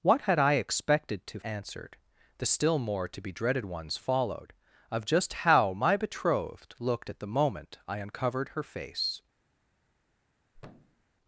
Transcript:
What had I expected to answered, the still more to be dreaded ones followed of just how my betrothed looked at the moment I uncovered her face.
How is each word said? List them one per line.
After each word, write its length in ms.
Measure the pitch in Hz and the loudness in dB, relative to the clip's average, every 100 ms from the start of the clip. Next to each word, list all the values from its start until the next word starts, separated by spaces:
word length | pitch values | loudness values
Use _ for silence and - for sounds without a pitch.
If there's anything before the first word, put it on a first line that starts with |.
What 180 | 165 254 | 4 4
had 180 | - 160 | 4 4
I 140 | 143 | 4
expected 720 | 143 - - - 151 - 101 - | 4 0 -4 2 2 2 -8 -6
to 120 | 104 | -10
answered, 580 | 110 107 - - - - _ _ _ _ | -6 -8 -8 -12 -14 -18 _ _ _ _
the 80 | - | -2
still 340 | - 156 156 | 2 2 2
more 280 | 113 98 90 | 0 -2 -4
to 140 | - | -6
be 100 | 95 | -10
dreaded 320 | 85 117 135 | -4 -2 -2
ones 320 | 101 85 80 - | -4 -8 -8 -8
followed 580 | - 131 120 80 - - _ _ _ | -2 0 0 -4 -10 -20 _ _ _
of 160 | 117 110 | -6 2
just 280 | 165 - - 170 | 2 2 0 6
how 280 | 147 101 | 8 6
my 220 | 95 135 202 | 2 2 2
betrothed 760 | - - 175 120 82 - - - | -2 -2 0 2 -2 -10 -20 -6
looked 300 | 120 120 - | -2 -2 -6
at 100 | 120 | -10
the 80 | 104 | -4
moment 500 | 120 147 87 71 - - | 0 0 -2 -12 -16 -8
I 100 | 104 | -8
uncovered 520 | 98 - 127 127 135 | -8 -4 -2 -2 -6
her 140 | - | -8
face. 580 | 143 - 71 - - - _ _ _ _ _ _ _ _ _ _ _ _ _ - - - _ _ _ _ | -8 -10 -10 -4 -4 -6 _ _ _ _ _ _ _ _ _ _ _ _ _ -20 -20 -20 _ _ _ _